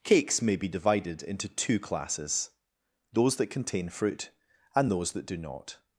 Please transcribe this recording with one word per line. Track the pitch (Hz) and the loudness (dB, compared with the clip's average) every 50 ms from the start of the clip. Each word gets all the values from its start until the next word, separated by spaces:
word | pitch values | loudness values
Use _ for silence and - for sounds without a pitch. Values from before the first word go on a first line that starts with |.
| _ | _
Cakes | - 214 165 - - - - | 8 6 6 6 4 -2 0
may | 117 110 98 | 2 2 2
be | 87 98 | 2 0
divided | 92 82 92 - 107 104 104 90 85 82 78 | -4 -4 2 2 4 4 4 0 -4 -8 -8
into | - 78 98 95 - | -8 -8 -8 -6 -8
two | 101 - - - - 117 101 | -8 -6 -4 0 0 0 0
classes | - - 92 80 71 - - - 76 76 - - - - _ _ _ _ _ _ _ _ _ _ _ _ - | 0 -4 -4 -4 -4 -6 -6 -6 -4 -4 -4 -4 -4 -6 _ _ _ _ _ _ _ _ _ _ _ _ 2
those | 113 120 135 135 | 4 4 4 2
that | - 123 | 0 -2
contain | - - 139 120 - - 95 87 87 | -2 -2 -6 -6 -4 -4 -4 -4 -4
fruit | - - 107 104 - - - - _ _ _ _ _ _ _ _ _ | -4 -2 -2 -2 -2 -4 -12 -14 _ _ _ _ _ _ _ _ _
and | 139 139 123 | 2 2 4
those | 101 87 87 - - | 2 0 0 -2 -4
that | 90 69 | -6 -6
do | - 95 | -6 -8
not. | 85 82 73 65 - - - - _ _ _ _ | -6 -6 -10 -10 -12 -14 -16 -20 _ _ _ _